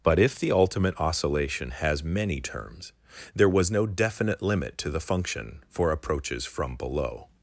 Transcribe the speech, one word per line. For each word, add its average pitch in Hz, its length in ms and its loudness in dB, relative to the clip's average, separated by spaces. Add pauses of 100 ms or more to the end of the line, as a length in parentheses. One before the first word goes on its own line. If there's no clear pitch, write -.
But 82 160 6
if 123 200 4
the - 120 0
ultimate 92 480 4
oscillation 73 720 -2
has 76 340 -2
many 87 360 -2
terms, - 520 -12 (420)
there 101 140 6
was 92 220 4
no 107 160 2
definite 110 560 -2
limit 95 360 0
to - 120 -4
the 76 100 -2
function 71 680 -4
for 85 220 2
approaches - 540 -4
from 65 320 -6
below. 64 520 -6 (140)